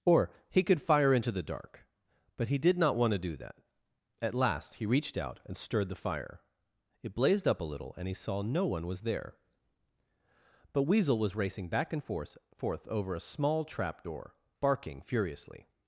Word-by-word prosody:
Or, 175 -2 +6 0.2
he 185 - +5
could 185 -7 +4
fire 145 -4 +6
into 125 -3 +3
the 95 -2 -3
dark; - - -10 0.5
but 115 - -1
he 140 +3 +2
did 175 +6 +5
not 165 -4 +4
want 120 -1 +4
to 100 - +1
do 85 -4 -5
that. - - -15 0.6
At - - -1
last - - +1
he - - -4
reached 140 +7 +1
out - - -4
and - - -9
stirred 100 -3 -1
the 95 - -6
fire. 85 - -5 0.6
It 95 - -8
blazed 190 - +4
up - - +3
a 80 - -4
little 75 -1 -8
and 90 - -5
he 95 - -3
saw 100 +1 -3
no 140 - +1
one 85 - -2
was 90 +1 -5
there. 115 0 -4 1.4
But 140 - +4
Weasel 155 - +4
was 105 -3 0
racing 95 -3 -3
back 160 - 0
and 155 -3 -3
forth - - -6 0.2
forth - - -4
over 100 -4 -2
a - - -5
small 155 - 0
trap 155 - -5
door, - - -9 0.3
barking 130 - 0
furiously. 90 - -4
115 Hz, 195 wpm, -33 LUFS, 95-150 Hz, 1.4 s, Or